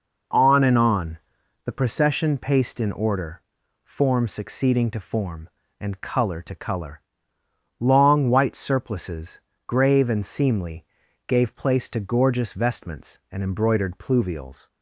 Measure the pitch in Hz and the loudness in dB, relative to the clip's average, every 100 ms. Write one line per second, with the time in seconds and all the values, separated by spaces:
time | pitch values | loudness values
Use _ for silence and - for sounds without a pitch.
0 | _ _ _ 120 135 139 135 123 117 101 | _ _ _ 2 4 6 4 4 4 2
1 | 82 80 _ _ _ _ - - 127 - | -2 -10 _ _ _ _ -10 -2 -2 2
2 | 147 - 156 143 - 135 127 - 107 - | 0 2 -2 -2 2 2 0 -2 -4 0
3 | 110 98 80 80 _ _ _ _ _ - | -2 -2 -4 -10 _ _ _ _ _ -2
4 | 139 123 117 - 101 - 131 123 117 110 | 0 2 0 -4 -8 -2 0 2 0 -4
5 | - 117 95 80 80 _ _ _ 101 95 | -4 -4 -4 -8 -14 _ _ _ -8 -6
6 | - 135 107 82 - 85 - 92 76 73 | -4 -2 -2 -4 -8 -10 -6 -6 -6 -14
7 | _ _ _ _ _ _ _ _ 123 135 | _ _ _ _ _ _ _ _ 2 4
8 | 143 147 131 127 135 - - 135 - 95 | 4 4 4 2 2 -4 -2 -2 -2 -8
9 | - 82 80 - _ _ - 123 135 139 | -6 -8 -10 -16 _ _ -4 2 4 4
10 | 123 107 98 - 139 107 87 82 _ _ | 4 0 -2 0 0 0 -4 -10 _ _
11 | _ _ - 123 123 - 139 131 - 117 | _ _ -2 0 0 0 0 0 0 -6
12 | 98 120 131 120 117 95 120 - - 76 | -2 2 2 2 -4 -2 -2 -2 -8 -10
13 | - - _ 95 95 95 113 110 95 90 | -12 -18 _ -4 -4 0 2 2 0 -6
14 | - 127 92 78 65 - - _ | 0 0 0 -6 -10 -16 -20 _